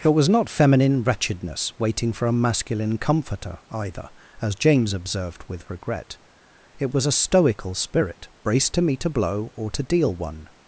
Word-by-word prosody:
It 155 Hz, -1 st, +5 dB
was 150 Hz, -2 st, +5 dB
not 225 Hz, +1 st, +4 dB
feminine 135 Hz, -3 st, +5 dB
wretchedness 90 Hz, -9 st, -2 dB
waiting 115 Hz, +1 st, -1 dB
for 115 Hz, +3 st, -4 dB
a 120 Hz, -, +1 dB
masculine 115 Hz, -2 st, 0 dB
comforter, 105 Hz, -, -3 dB
either, 110 Hz, -4 st, -8 dB, 0.3 s
as 105 Hz, -3 st, -2 dB
James 120 Hz, -4 st, +4 dB
observed 90 Hz, -1 st, -6 dB
with 90 Hz, -2 st, -12 dB
regret; 90 Hz, 0 st, -8 dB, 0.6 s
it 135 Hz, -3 st, -2 dB
was 140 Hz, +1 st, +1 dB
a 145 Hz, -, +2 dB
stoical 125 Hz, -, +3 dB
spirit, -, -, -2 dB
braced 120 Hz, +5 st, +2 dB
to 175 Hz, -, +1 dB
meet 150 Hz, -3 st, 0 dB
a 170 Hz, -, 0 dB
blow 110 Hz, -, -2 dB
or 110 Hz, -2 st, -6 dB
to 140 Hz, -, -3 dB
deal 155 Hz, -, +1 dB
one. 80 Hz, -3 st, -10 dB
115 Hz, 170 wpm, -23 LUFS, 100-140 Hz, 0.6 s, It